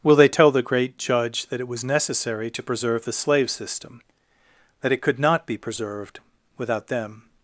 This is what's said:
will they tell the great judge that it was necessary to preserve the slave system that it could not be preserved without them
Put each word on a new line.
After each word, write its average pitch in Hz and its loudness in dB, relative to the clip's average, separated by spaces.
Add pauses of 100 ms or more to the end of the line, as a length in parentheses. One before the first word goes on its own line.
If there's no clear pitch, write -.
will 151 8
they 143 8
tell 151 6
the 131 2
great 127 -2
judge 120 -2
that 123 -8
it 123 -8
was 120 -8
necessary 120 -4
to - -10
preserve 117 -4
the 120 -6
slave 143 0
system - -12 (800)
that 131 0
it 127 -2
could 131 0
not 156 2
be 110 -6
preserved 104 -10 (380)
without 113 -4
them 110 -8 (200)